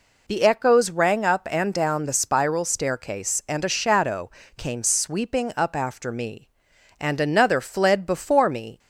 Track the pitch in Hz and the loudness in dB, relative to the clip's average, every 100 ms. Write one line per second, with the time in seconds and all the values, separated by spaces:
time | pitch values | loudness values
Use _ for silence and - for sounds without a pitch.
0 | _ _ _ 208 208 226 247 240 190 170 | _ _ _ 2 2 4 4 4 4 2
1 | 170 214 196 185 - 160 190 180 156 151 | 2 2 2 0 -2 -2 -2 0 0 0
2 | 143 131 - 135 147 165 170 - 139 127 | -2 -4 0 0 2 -2 -4 -4 -4 -4
3 | - 98 95 - - 151 185 - 226 208 | -6 -8 -6 -6 -4 -4 -2 -2 2 2
4 | 143 95 87 - - - 139 120 110 - | 2 -4 -8 -16 -20 -10 -8 -4 -2 -2
5 | - 165 233 254 240 - 165 151 131 - | -2 -6 -4 -4 -4 -2 -4 -2 -6 -6
6 | 127 117 117 107 _ _ _ _ _ _ | -8 -6 -8 -10 _ _ _ _ _ _
7 | 147 147 147 170 240 147 - - 190 196 | -6 -2 0 2 4 2 -2 0 2 2
8 | 180 175 - 285 233 123 113 - | 0 -6 2 2 2 -2 -10 -16